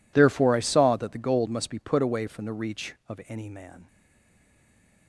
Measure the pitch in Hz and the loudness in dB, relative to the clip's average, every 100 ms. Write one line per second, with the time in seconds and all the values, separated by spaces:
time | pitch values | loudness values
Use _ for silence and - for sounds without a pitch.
0 | _ 143 139 - 131 120 - 156 135 113 | _ 6 6 6 2 2 2 4 4 2
1 | 107 117 131 127 113 117 - 113 - 147 | -4 -8 -2 -2 0 -4 -8 -12 -2 0
2 | 127 117 110 - 107 110 110 104 - - | 0 -2 -6 -10 -10 -8 -8 -10 -14 -16
3 | _ 104 - 113 104 98 90 90 87 _ | _ -16 -12 -12 -12 -16 -18 -20 -20 _
4 | _ _ _ _ _ _ _ _ _ _ | _ _ _ _ _ _ _ _ _ _